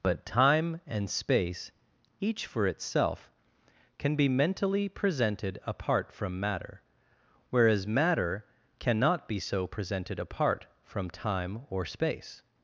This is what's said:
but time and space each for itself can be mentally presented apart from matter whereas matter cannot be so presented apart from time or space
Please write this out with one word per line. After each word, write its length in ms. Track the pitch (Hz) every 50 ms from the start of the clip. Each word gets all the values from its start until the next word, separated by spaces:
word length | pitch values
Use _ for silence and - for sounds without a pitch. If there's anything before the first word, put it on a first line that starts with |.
| -
but 220 | 98 87 - _
time 560 | - - 117 131 139 151 156 165 170 160 170 _
and 220 | - 113 104 101 92
space 600 | - - - - 135 110 90 85 90 - - - _ _ _ _ _ _ _ _ _ _
each 260 | 190 214 214 - -
for 220 | - - 117 101
itself 640 | 95 - - - - - 156 117 80 85 - - _ _ _ _ _ _ _ _ _ _ _ _ _ _
can 180 | - - 143 151
be 140 | 143 143 135
mentally 580 | 131 127 143 175 190 - 202 190 196 202 202
presented 720 | 196 _ - - 196 165 135 120 107 104 - - 95 95 - -
apart 480 | - 107 - - - 131 101 - - -
from 260 | - 104 92 90 92
matter 420 | 101 104 98 87 - - - - _ _ _ _ _ _ _ _ _ _ _ _ _ _
whereas 360 | - 123 117 113 107 101 92
matter 600 | 104 110 127 156 180 175 113 92 85 90 107 - _ _ _ _ _ _ _
cannot 480 | - 127 113 107 123 151 180 - -
be 120 | - 107 98
so 280 | - - - 95 92
presented 520 | 90 - - 98 90 98 95 90 - 101 90
apart 480 | 90 - - - 151 127 92 - - - _ _ _
from 240 | - - 104 92 87
time 520 | - - - 110 98 92 90 90 101 117 135 _
or 160 | 98 95 90
space 560 | - - - 160 160 104 87 - - - - _ _ _ _